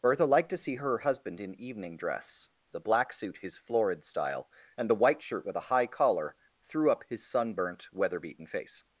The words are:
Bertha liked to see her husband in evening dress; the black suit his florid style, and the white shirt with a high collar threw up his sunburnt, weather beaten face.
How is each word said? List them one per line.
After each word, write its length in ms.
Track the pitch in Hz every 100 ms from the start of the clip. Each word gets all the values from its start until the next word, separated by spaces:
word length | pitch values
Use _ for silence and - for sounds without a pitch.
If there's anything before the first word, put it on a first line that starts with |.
Bertha 240 | 123 143
liked 240 | 151 143 170
to 80 | 180
see 200 | - 131
her 220 | 143 117
husband 400 | 143 131 - 87
in 140 | 98 -
evening 360 | 123 110 90
dress; 540 | 82 85 58 - - - _ _
the 80 | 85
black 340 | 101 113 127
suit 240 | - 101 -
his 220 | 92 -
florid 440 | - 117 104 82
style, 460 | - - 71 67 - - -
and 140 | - 113
the 60 |
white 260 | 107 123 -
shirt 240 | - 104
with 100 | 127
a 120 | 107 -
high 160 | 127
collar 500 | 120 - 135 90 76 - _ _
threw 300 | - 156 151
up 140 | 120 -
his 160 | 113
sunburnt, 640 | - 123 117 95 90 87 -
weather 260 | 95 95 87
beaten 280 | 82 62 80
face. 360 | 95 - - _ _